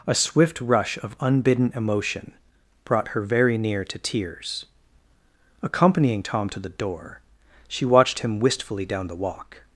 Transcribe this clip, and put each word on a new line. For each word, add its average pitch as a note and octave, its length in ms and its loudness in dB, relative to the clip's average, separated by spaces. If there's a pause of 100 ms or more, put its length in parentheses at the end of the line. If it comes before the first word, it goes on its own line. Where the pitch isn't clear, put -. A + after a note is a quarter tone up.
A B2 80 0
swift - 440 2
rush A#2 440 0
of G#2 160 -10
unbidden B2+ 560 2
emotion G#2+ 560 -4 (540)
brought A2 240 0
her A2+ 120 -4
very A#2 380 2
near G#2 260 -2
to - 140 -12
tears. - 680 -6 (960)
Accompanying D3+ 640 2
Tom G#2 260 -4
to - 100 -10
the F#2+ 100 -10
door, F#2 520 -8 (460)
she - 180 -4
watched B2+ 340 6
him G#2+ 200 -4
wistfully G#2+ 460 -2
down F#2+ 220 -4
the F2 80 -10
walk. - 480 -8 (120)